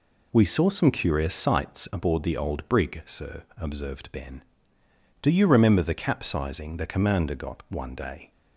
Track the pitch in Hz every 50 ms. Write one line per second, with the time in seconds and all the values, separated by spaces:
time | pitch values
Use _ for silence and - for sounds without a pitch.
0 | _ _ _ _ _ _ - 117 107 - - - 120 98 98 - 113 120 - -
1 | - 87 76 76 78 92 - - - 147 113 69 - - - - - - - 87
2 | - 90 82 82 76 85 78 65 73 73 76 73 - _ - 113 - - - 82
3 | - - - - 76 69 69 - - _ _ - 82 76 73 73 71 69 67 67
4 | - - - 73 65 65 65 65 _ _ _ _ _ _ _ _ _ _ _ _
5 | _ _ _ _ - 143 170 185 208 185 143 113 110 110 107 95 82 82 80 -
6 | - - - - - - - 78 69 69 - - 76 76 80 80 85 - - 95
7 | 98 104 101 92 82 71 73 - 71 65 - - - _ 95 71 65 62 60 -
8 | 67 67 67 - - _ _ _ _ _ _